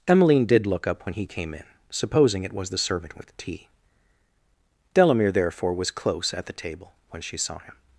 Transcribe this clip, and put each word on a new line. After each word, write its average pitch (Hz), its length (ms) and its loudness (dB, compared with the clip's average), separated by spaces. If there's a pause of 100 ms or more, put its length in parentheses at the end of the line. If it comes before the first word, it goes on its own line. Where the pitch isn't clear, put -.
Emmeline 160 380 6
did 107 200 4
look 95 220 -2
up - 200 -6
when 92 100 -8
he 95 140 -8
came 82 280 -8
in, 78 100 -16 (240)
supposing 113 540 2
it 95 100 -8
was 95 180 -8
the 90 60 -4
servant 87 400 -4
with - 200 -20
tea. - 320 -12 (1200)
Delamere 120 380 4
therefore 90 420 -2
was 87 180 -4
close - 420 -4
at 90 140 -10
the - 60 -14
table 85 400 -14 (180)
when 82 100 -14
she - 160 -12
saw 82 220 -8
him. - 160 -20 (240)